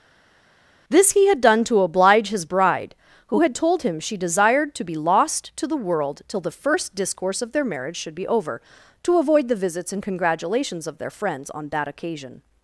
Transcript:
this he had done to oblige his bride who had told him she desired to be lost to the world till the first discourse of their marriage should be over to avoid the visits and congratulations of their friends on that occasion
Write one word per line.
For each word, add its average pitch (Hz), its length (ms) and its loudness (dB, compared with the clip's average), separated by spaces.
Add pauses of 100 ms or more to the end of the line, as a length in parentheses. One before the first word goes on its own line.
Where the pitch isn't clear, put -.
(880)
this 370 240 6
he 392 140 6
had 392 140 2
done 226 240 4
to 214 160 2
oblige 185 480 6
his 196 160 -6
bride 165 520 0 (320)
who - 140 0
had 311 140 2
told 330 280 0
him 170 160 -2
she 208 180 -8
desired 208 580 2
to 220 100 -8
be 165 100 -8
lost 185 640 0
to 311 100 -6
the 302 100 -4
world 156 500 -2
till 196 140 -6
the 160 100 -6
first - 440 -2
discourse 185 460 -4
of 233 120 -8
their 294 120 0
marriage 156 320 -6
should 160 180 -12
be 180 120 -8
over 151 340 -2 (420)
to 349 140 2
avoid 294 320 2
the 247 60 0
visits 180 380 -6
and 196 100 -6
congratulations 175 840 -4
of 147 120 -12
their 120 120 -8
friends 151 400 -6
on 151 180 -10
that 147 180 -4
occasion 143 540 -12 (220)